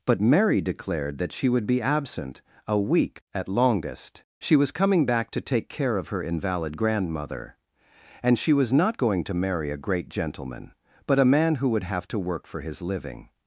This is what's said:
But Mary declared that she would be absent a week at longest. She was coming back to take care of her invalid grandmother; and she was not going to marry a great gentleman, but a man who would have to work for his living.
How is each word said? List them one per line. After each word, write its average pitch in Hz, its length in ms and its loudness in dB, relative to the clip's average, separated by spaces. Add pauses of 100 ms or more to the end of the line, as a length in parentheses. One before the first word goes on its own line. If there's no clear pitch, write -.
But 110 160 2
Mary 135 420 4
declared 78 560 -4
that 87 140 -4
she - 160 -2
would 120 180 0
be 123 160 0
absent 131 600 -4 (240)
a 107 120 2
week 117 440 0 (120)
at 95 160 -4
longest. 98 760 -2 (160)
She - 160 4
was 139 160 4
coming 190 320 2
back 117 280 0
to - 100 -4
take - 260 -2
care 123 300 -2
of - 100 -4
her 95 140 -2
invalid 82 560 -2
grandmother; 78 800 -2 (640)
and 123 160 4
she 156 160 2
was 131 180 2
not 180 280 2
going 98 260 2
to 92 100 -4
marry 90 380 -2
a 73 120 -8
great 90 240 -2
gentleman, 67 680 -6 (340)
but 135 100 4
a 135 80 6
man 151 300 4
who 127 140 0
would 107 140 0
have 90 240 -4
to 110 120 -2
work 87 260 -4
for - 140 -8
his 76 200 -8
living. 71 500 -6 (160)